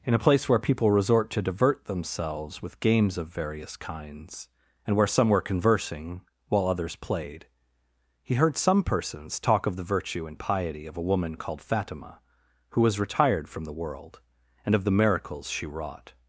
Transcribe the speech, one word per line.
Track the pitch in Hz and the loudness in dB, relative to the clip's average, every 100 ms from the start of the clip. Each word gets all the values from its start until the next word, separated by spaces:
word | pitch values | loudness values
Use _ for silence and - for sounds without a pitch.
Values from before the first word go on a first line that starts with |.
In | - | 2
a | 117 | 4
place | 156 143 - | 4 4 4
where | 117 | 2
people | - 131 110 | 4 2 4
resort | 101 101 117 107 | 4 4 2 4
to | - | -2
divert | 92 92 131 139 | -2 2 2 2
themselves | - 92 82 - 80 76 76 - | -6 -6 -4 -6 -6 -6 -8 -10
with | 85 - | -12 0
games | 110 113 104 90 | 2 4 2 0
of | 82 | -6
various | 85 76 76 76 - | -6 -6 -6 -12 -12
kinds, | - 80 76 76 82 - - _ _ _ - | -10 -10 -10 -14 -14 -16 -18 _ _ _ -2
and | 104 | 2
where | 104 | 4
some | - 113 | 4 4
were | 98 | 4
conversing, | - 95 104 107 - 76 82 90 _ _ _ | 2 2 4 2 0 -10 -10 -12 _ _ _
while | 104 92 | 0 0
others | 87 85 - | -2 -4 -8
played, | - 90 76 78 - _ _ _ _ _ _ _ | -6 -6 -6 -14 -20 _ _ _ _ _ _ _
he | - 127 | -4 2
heard | 160 - | 2 2
some | - 196 | 2 4
persons | 180 92 - 76 76 - | 2 -2 -4 -12 -10 -4
talk | - 107 107 | 2 2 2
of | 90 | -4
the | |
virtue | 90 98 - 87 80 | -2 -2 -2 -8 -8
and | 76 | -8
piety | - 98 87 76 78 | -2 -2 -2 -6 -10
of | 85 | -6
a | |
woman | 85 95 85 78 | 0 0 0 -6
called | - 78 | -8 -8
Fatima, | - 110 98 78 - - _ _ _ _ _ | -4 -4 -4 -12 -14 -20 _ _ _ _ _
who | - | 2
was | 113 101 | 2 2
retired | 101 - 143 90 71 | -2 2 2 2 -4
from | - 80 | -10 -8
the | |
world, | 76 80 69 80 - _ _ _ _ | -6 -8 -8 -14 -20 _ _ _ _
and | - | 0
of | 104 | 2
the | 98 98 | 4 2
miracles | 110 87 - 73 - | 4 2 -4 -10 -8
she | - 78 | -8 -8
wrought. | 76 76 71 - _ | -8 -10 -12 -20 _